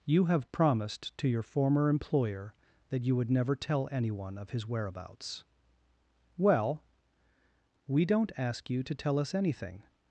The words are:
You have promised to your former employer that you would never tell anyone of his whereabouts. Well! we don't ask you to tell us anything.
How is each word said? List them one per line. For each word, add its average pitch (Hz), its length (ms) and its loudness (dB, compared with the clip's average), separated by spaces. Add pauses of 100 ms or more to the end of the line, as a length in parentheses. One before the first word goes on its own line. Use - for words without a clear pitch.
You 170 200 4
have 160 260 0
promised 117 640 0
to 143 100 0
your 117 160 0
former 143 460 2
employer 110 640 0 (360)
that 131 140 -2
you 127 120 2
would 123 140 0
never 127 260 2
tell 139 360 -4
anyone 104 460 -4
of 101 120 -12
his 110 180 -4
whereabouts. 95 760 -8 (960)
Well! 151 440 2 (1040)
we 143 180 2
don't 208 320 2
ask 123 320 -4
you 127 140 -2
to 143 120 -6
tell 143 240 -2
us 143 160 -4
anything. 120 480 -4 (260)